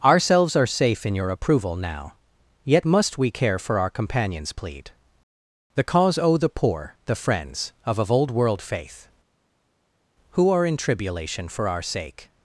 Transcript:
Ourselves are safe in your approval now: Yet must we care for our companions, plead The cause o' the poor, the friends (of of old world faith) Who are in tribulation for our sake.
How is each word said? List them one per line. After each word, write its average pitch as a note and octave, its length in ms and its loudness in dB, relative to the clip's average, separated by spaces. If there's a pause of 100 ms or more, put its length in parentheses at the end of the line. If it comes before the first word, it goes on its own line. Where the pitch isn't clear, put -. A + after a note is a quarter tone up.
Ourselves F3 520 4
are C#3 100 4
safe A#2 400 0
in G#2 80 -2
your F#2+ 160 -2
approval G2+ 460 0
now: E2 380 -8 (500)
Yet D3 220 4
must F#3 340 2
we C3 100 2
care G2+ 300 0
for - 180 -2
our F#2 140 0
companions, G2 600 -4
plead C#2+ 380 -12 (880)
The C#3 80 0
cause F3+ 340 2
o' E3 200 4
the D#3 120 0
poor, E2 460 -2 (100)
the A#2 100 -2
friends - 560 -4 (140)
(of A2 140 -2
of G2+ 100 -2
old B2+ 220 2
world A2+ 320 0
faith) - 440 -10 (1200)
Who F3+ 180 4
are F3 160 2
in D#3+ 120 -2
tribulation F2+ 720 -4
for G#2 180 -4
our F2 140 -2
sake. - 480 -10 (160)